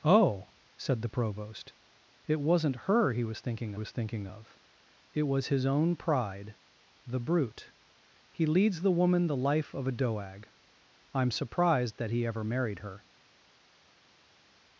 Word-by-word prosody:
"Oh," 170 - +5 0.3
said 120 -4 -1
the 120 - -2
Provost, 105 -2 -5 0.5
"it 155 -1 0
wasn't 155 -4 +1
her 210 - +4
he 120 +1 -1
was 110 -1 -5
thinking 115 -3 -5
was 110 +1 -7
thinking 110 -4 -5
of! 110 +3 -17 0.6
It 150 - +2
was 135 -2 0
his 135 -2 +1
own 150 +6 +3
pride, 110 - -2 0.5
the 130 +1 -2
brute. 140 -2 -1 0.6
He 165 - 0
leads 180 +3 +3
the 195 0 +4
woman 180 0 +4
the 145 -4 -1
life 145 +4 +1
of 135 -1 -5
a - - +1
doag. 110 -5 -4 0.7
I'm 130 -2 +2
surprised 125 -2 +1
that 115 -2 -4
he 120 0 0
ever 115 -1 -3
married 110 -3 -2
her!" 100 -1 -12
125 Hz, 145 wpm, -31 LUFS, 110-155 Hz, 0.7 s, Oh